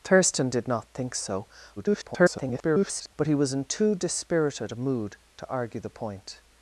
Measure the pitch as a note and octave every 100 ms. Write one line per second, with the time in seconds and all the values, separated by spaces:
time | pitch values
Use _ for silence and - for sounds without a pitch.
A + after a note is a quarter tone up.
0 | - F#3+ F3+ - C3 B2 A#2+ A#2 - -
1 | B2 - - G2 - - - - G#3 G#3
2 | - - F3+ - C3 B2 E3 D#3 G3 -
3 | - - D3+ C#3+ C#3 C3+ C#3 - G#3+ F#3+
4 | F3 - - E3+ D3 - G#2+ A#2 C3 B2+
5 | G#2 - _ - - C3 A#2 A2 G2+ -
6 | A2+ F#2+ - - _ _